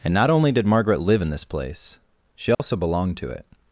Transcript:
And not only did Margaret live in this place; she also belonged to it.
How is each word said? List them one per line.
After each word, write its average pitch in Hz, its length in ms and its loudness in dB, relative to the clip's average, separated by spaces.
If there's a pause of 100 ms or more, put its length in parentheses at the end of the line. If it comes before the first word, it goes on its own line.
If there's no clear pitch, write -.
And 170 100 0
not 117 160 2
only 156 220 4
did 117 140 2
Margaret 104 360 2
live 98 220 2
in 80 80 -2
this 76 160 -6
place; - 540 -8 (360)
she - 160 -2
also - 240 0
belonged 87 420 -2
to 65 120 -10
it. 55 160 -12 (260)